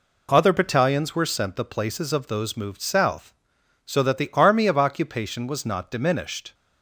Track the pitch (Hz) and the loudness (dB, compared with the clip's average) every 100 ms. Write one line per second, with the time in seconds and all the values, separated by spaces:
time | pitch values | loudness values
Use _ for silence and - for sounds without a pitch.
0 | _ _ - 139 190 175 180 143 131 143 | _ _ 2 4 4 2 2 4 4 2
1 | 151 165 160 - 98 92 117 - 107 - | -2 -4 -4 -2 -4 -4 -6 -4 -4 -4
2 | 151 147 131 107 110 - 101 98 - 190 | -4 -4 -2 -4 -4 -6 -8 -8 -2 2
3 | 160 76 - _ _ _ _ _ - 143 | 0 -2 -16 _ _ _ _ _ -2 0
4 | 131 131 143 139 175 220 214 143 139 - | 2 0 -2 4 6 6 2 2 0 0
5 | 156 120 107 - 120 143 120 95 - 117 | -4 -4 -6 -6 -6 -6 -4 -4 -4 -4
6 | 156 147 76 - - _ _ _ | -2 -2 -6 -12 -14 _ _ _